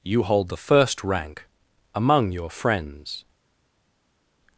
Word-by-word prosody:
You 115 +6 0
hold 100 -2 0
the 90 - -8
first 140 - +3
rank 90 -6 -5 0.5
among 120 -1 +3
your 90 -2 -8
friends. 75 - -4
95 Hz, 105 wpm, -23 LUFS, 85-120 Hz, 0.5 s, first